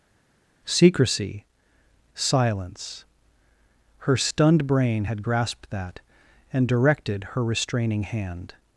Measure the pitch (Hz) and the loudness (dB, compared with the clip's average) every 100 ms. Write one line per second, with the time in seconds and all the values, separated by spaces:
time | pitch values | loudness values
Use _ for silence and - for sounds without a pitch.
0 | _ _ _ _ _ _ - - 175 175 | _ _ _ _ _ _ -6 6 6 6
1 | 120 - 95 98 _ _ _ _ _ _ | 0 0 -6 -10 _ _ _ _ _ _
2 | _ - - 135 120 101 90 98 - - | _ -8 -2 2 2 0 -6 -12 -16 -16
3 | _ _ _ _ _ _ _ _ _ _ | _ _ _ _ _ _ _ _ _ _
4 | - 127 - - 156 165 139 135 127 110 | 0 0 0 4 4 6 4 2 2 0
5 | 98 107 110 117 113 - - 101 92 - | -4 -6 -2 -2 -2 -6 -10 -10 -10 -14
6 | _ _ _ _ _ 135 120 120 135 147 | _ _ _ _ _ -2 0 4 2 2
7 | - 101 - 127 113 110 - 123 113 107 | -4 -8 -6 -4 -2 -4 -4 -2 -2 -2
8 | 98 113 95 87 90 - _ | -4 -6 -6 -10 -14 -20 _